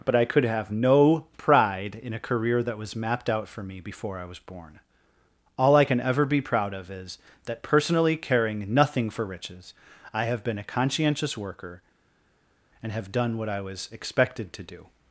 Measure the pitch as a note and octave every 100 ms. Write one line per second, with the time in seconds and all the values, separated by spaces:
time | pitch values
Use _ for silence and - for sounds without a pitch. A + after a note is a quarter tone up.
0 | - A#2+ A#2+ D3 A#2+ A2+ G#2 G#2+ B2+ C#3+
1 | D3 D#3+ - - - C#3 G#2+ F#2+ G2+ G#2+
2 | B2 A2 - A#2+ A2+ A#2+ A#2 G#2+ G#2+ A2+
3 | A2+ B2 - A2 G2+ - F#2+ F#2+ F#2 -
4 | G#2+ F#2 F2+ F2+ - F#2 D#2+ D2+ _ _
5 | _ _ _ _ _ - C3 D3 C#3 B2
6 | B2 B2+ C#3+ D3 C3 A#2 G2+ G2 F#2 F#2+
7 | F#2 - _ _ - A#2 - D3+ D3 E3+
8 | D#3+ D#3+ - B2 A2+ G#2+ G2+ B2 C#3+ C3
9 | A2+ - G2+ F2+ - F2+ - - - -
10 | - A2 A#2 A#2+ A#2 G#2 - B2 C3 -
11 | D3+ D3 D3+ - G2 - F2+ F2 _ _
12 | _ _ _ _ _ _ _ _ A2+ G#2+
13 | G2+ A#2+ A#2 A2+ A2 G2+ G2 F#2+ - A2+
14 | - - B2+ - F#2+ - F2 E2+ - _
15 | _